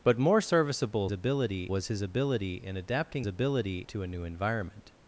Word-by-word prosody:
But 125 -1 +6
more 175 - +6
serviceable 135 - +2
ability 100 -3 -1
was 95 -1 -1
his 110 -4 -3
ability 100 -3 -1
in 95 0 -7
adapting 125 - -2
ability 100 -3 -1
to 105 - -6
a - - -4
new 90 -1 -7
environment. 95 +3 -4
105 Hz, 165 wpm, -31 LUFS, 95-130 Hz, -, But